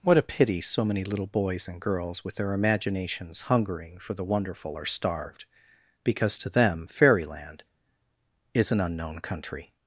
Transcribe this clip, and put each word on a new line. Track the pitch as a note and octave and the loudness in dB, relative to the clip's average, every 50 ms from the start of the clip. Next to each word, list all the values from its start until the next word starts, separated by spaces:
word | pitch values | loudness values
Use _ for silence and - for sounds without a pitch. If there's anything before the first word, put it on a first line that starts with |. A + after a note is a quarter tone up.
| - | 6
What | F3+ F3 | 8 6
a | D#3 - | 6 6
pity | - - - C3 A2+ F#2+ E2+ | 2 2 4 4 4 4 -2
so | - - - - A2 | -2 -2 0 0 2
many | G#2+ G2+ G2 F#2+ | 2 0 0 0
little | G2 G#2 G2 G2 | -2 -2 -2 -4
boys | F#2+ - G#2+ G2 F#2+ F#2 F2 - - | 0 0 0 0 0 -2 -2 -4 -8
and | F2 F2 | -8 -6
girls | - G#2 G2 F2 F2 F2 F2 - - | -4 -2 -2 -2 -2 -4 -8 -8 -8
with | - - | -8 -6
their | - G#2 G2 G2 | -4 -4 -2 0
imaginations | G2 G#2 G#2+ A2 G2+ - G#2 G2 F#2+ F#2 F2+ - - F2+ E2 D#2+ - | 2 2 2 2 2 0 -2 -2 -2 -4 -4 -6 -8 -8 -8 -8 -8
hungering | - - C3 A#2+ G#2+ F#2+ F2+ E2 E2 E2 F2 F#2 | 0 2 2 2 2 0 -4 -8 -8 -14 -16 -16
for | - - G2+ | -8 -8 -6
the | G2 F#2 | -6 -2
wonderful | F2+ G#2 G#2 G2 F#2 E2+ - - D#2+ D2+ | 0 0 0 0 -4 -8 -8 -10 -10 -8
are | D#2 D2+ | -6 -4
starved | - - - - F#2 E2+ D#2 C#2+ - - - - _ _ _ _ _ _ _ _ _ _ _ _ | -4 -2 0 0 -2 -2 -2 -6 -10 -14 -18 -20 _ _ _ _ _ _ _ _ _ _ _ _
because | A#2+ A2 - A2+ G#2 - | -2 0 2 0 0 0
to | - - F#2+ | -2 -6 0
them | - A#2+ A#2+ G2+ E2 D#2+ E2 | 4 4 4 4 2 -2 -10
fairyland | - - - D3 C#3 A#2+ F#2 D#2+ D2+ D2+ D2+ D2+ D2+ D#2 - - _ _ _ _ _ _ _ _ _ _ _ _ _ _ _ _ _ _ | -12 2 6 6 6 6 4 0 -6 -10 -14 -14 -16 -18 -20 -20 _ _ _ _ _ _ _ _ _ _ _ _ _ _ _ _ _ _
is | B2 G#2+ - | 2 2 4
an | A2+ G#2 | 4 2
unknown | F#2 E2+ E2+ D#2+ E2 D#2+ D#2+ D#2 | 2 0 -2 -4 -6 -6 -8 -10
country. | - - G2 D#2 D2+ - - C#2+ D2 _ _ _ _ | -8 -8 -8 -8 -8 -10 -10 -12 -12 _ _ _ _